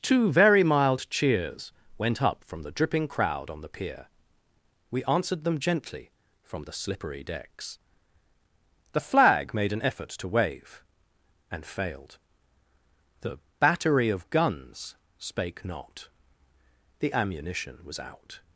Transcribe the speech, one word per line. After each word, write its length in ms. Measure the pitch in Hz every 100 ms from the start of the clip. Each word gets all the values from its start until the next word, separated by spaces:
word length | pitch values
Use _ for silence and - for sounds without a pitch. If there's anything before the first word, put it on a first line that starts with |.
Two 300 | - 262 220
very 320 | 151 208 202
mild 440 | 170 147 139 127 -
cheers 600 | - 143 107 80 - - _ - -
went 240 | 113 113
up 220 | 127 -
from 200 | - 82
the 80 | 73
dripping 360 | - 156 160 151
crowd 420 | - 92 71 67
on 120 | 78
the 80 | 80
pier; 380 | - 90 67 - _ _ _ _ _ _ _ _
we 140 | 120
answered 380 | - 156 180 175
them 160 | 160 156
gently 520 | 175 170 - 71 - _ _ _
from 200 | _ 87
the 100 | 76
slippery 500 | - - 95 78 71
decks; 560 | 71 80 - - - - _ _ _ _ _ _ _ _ _ _ _
the 60 | 151
flag 540 | - 269 240 87 -
made 180 | 110 101
an 100 | 107
effort 280 | 127 - 78
to 180 | - 92
wave, 560 | 110 92 67 - - _ _ _ _ _ _ _
and 160 | 98
failed; 520 | 80 - 92 67 69 - _ _ _ _ _ _ _ _ _ _
the 160 | - 69 _ _
"battery 500 | 143 175 160 139 113
of 200 | 98 -
guns" 680 | 156 165 76 65 - - - _ _
spake 460 | - - 90 -
not 460 | 92 80 - - - _ _ _ _ _ _ _ _ _
the 120 | 147
ammunition 680 | 135 98 80 80 - - 65
was 160 | 82 73
out. 420 | 67 - - - _